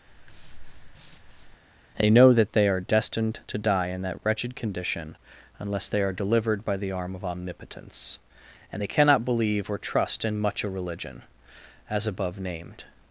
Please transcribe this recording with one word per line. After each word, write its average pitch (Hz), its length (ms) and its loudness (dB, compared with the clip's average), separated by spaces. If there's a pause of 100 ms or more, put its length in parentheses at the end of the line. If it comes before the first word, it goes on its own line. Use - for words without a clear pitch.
(2000)
They 107 140 4
know 123 220 10
that 113 200 4
they 104 140 4
are 95 140 2
destined 110 680 0
to - 100 -6
die 98 320 2
in 92 140 -4
that 92 200 -4
wretched 117 340 -2
condition, 90 580 -6 (440)
unless 101 280 -2
they 107 140 0
are 98 120 2
delivered 107 520 0
by 101 120 0
the 95 140 -4
arm 92 240 -4
of 92 100 -8
Omnipotence. - 920 -8 (540)
And 101 100 -4
they 104 60 -2
cannot 143 380 4
believe 110 440 2
or 104 100 -2
trust - 460 -2
in 107 160 -2
much 104 240 -2
a 107 40 -4
religion, 87 560 -6 (680)
as 107 160 0
above 98 340 -4
named. 92 440 -8 (260)